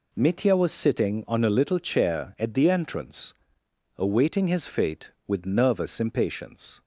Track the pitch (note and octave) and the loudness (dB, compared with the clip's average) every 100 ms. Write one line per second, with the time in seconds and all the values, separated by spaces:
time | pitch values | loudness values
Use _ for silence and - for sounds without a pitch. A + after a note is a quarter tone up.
0 | _ - C#3 F3 G3+ F#3 F3 - D3+ - | _ 0 0 2 2 4 2 2 0 2
1 | G2+ A2 - A2+ A2+ G#2 C#3+ F3+ - C3+ | 0 -2 -2 0 2 2 2 0 0 2
2 | F#2 D#2+ C#2+ - A#2 A#2 D#3+ F#3 D#3+ - | 2 0 -6 -6 -4 2 2 2 -2 -8
3 | C2 - - _ _ _ _ _ _ - | -8 -12 -14 _ _ _ _ _ _ -4
4 | G2 G#2 D3+ G3 F#3 F3 - - F2 D#2+ | 0 2 2 0 0 -2 -2 -2 -2 -4
5 | - _ - G2 F#2 G2+ B2+ G#2 D#2+ - | -16 _ -6 -4 0 2 2 2 -4 -2
6 | A2+ B2+ F#2 - G1+ - - - | -2 -2 -2 -4 -12 -16 -18 -18